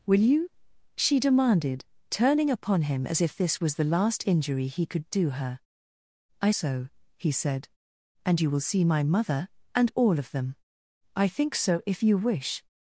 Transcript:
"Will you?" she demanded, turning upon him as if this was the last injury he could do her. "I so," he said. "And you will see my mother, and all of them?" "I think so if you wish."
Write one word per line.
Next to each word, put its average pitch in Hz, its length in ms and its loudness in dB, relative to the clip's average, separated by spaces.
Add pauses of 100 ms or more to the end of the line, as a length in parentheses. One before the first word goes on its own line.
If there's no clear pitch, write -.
"Will 196 120 4
you?" 294 300 2 (460)
she - 240 0
demanded, 226 640 2 (260)
turning 294 400 2
upon 202 320 0
him 135 240 -2
as 160 140 -2
if 165 160 0
this - 240 -2
was 151 160 -2
the 156 80 -2
last 175 420 0
injury 143 420 0
he 165 180 -4
could - 240 -6
do 180 200 0
her. 127 300 -6 (800)
"I 208 120 2
so," 131 360 -4 (280)
he 151 160 -2
said. 135 360 -4 (560)
"And 170 160 2
you 160 80 2
will 143 140 0
see 185 220 0
my 160 180 2
mother, 156 460 -2 (260)
and 247 200 2
all 214 240 2
of 135 120 -6
them?" 131 240 -4 (640)
"I 196 100 2
think 285 300 -2
so 170 280 0
if 190 160 -4
you 214 160 4
wish." 190 460 -4 (220)